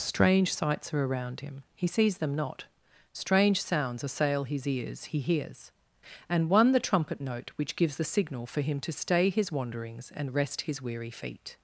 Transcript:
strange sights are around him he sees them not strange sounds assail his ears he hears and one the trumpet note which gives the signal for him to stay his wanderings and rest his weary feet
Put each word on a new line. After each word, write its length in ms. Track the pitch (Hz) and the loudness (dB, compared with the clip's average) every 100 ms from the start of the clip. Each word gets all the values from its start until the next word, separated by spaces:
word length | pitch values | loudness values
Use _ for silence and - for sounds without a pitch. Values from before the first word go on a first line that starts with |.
strange 520 | - - 190 190 180 | -6 4 6 6 2
sights 400 | - 156 147 - | 0 -2 -2 -2
are 100 | 151 | -2
around 360 | 135 131 123 123 | 0 -2 -6 -8
him 260 | 143 135 - | -10 -12 -16
he 120 | _ | _
sees 340 | 175 - 220 180 | -2 2 2 2
them 160 | 147 | -2
not 300 | 143 135 - - _ _ _ _ | -2 -4 -6 -16 _ _ _ _
strange 480 | - - 190 202 190 | -12 2 4 4 2
sounds 420 | - 160 131 120 | 0 -2 0 -4
assail 400 | 139 - 147 143 | -6 0 2 2
his 240 | 123 143 135 | -2 -2 -2
ears 380 | 131 117 127 | -2 -4 -8
he 140 | - 151 | -4 -4
hears 520 | 123 165 127 123 - _ _ _ - - - | 0 0 -2 -12 -20 _ _ _ -20 -20 0
and 200 | 170 160 | 2 6
one 220 | 196 240 | 6 6
the 80 | 262 | 4
trumpet 420 | - 180 151 - | 2 0 0 -4
note 300 | 131 120 - | -4 -6 -8
which 200 | - 147 | -4 -4
gives 220 | - 165 | 2 0
the 100 | 139 | 2
signal 420 | 160 - 160 127 120 | 0 0 -2 -6 -4
for 140 | - | -2
him 200 | 135 143 | 0 -2
to 120 | - | -4
stay 360 | 147 - 175 190 | -8 0 2 4
his 220 | 196 202 | 2 -2
wanderings 600 | 147 120 117 113 117 - | -2 -4 -6 -8 -10 -12
and 200 | - 139 | -6 -2
rest 280 | 135 143 - | 0 0 -4
his 180 | - 139 | -6 -6
weary 300 | 123 117 117 | -4 -6 -8
feet 420 | - 127 117 - - | -8 -10 -10 -16 -18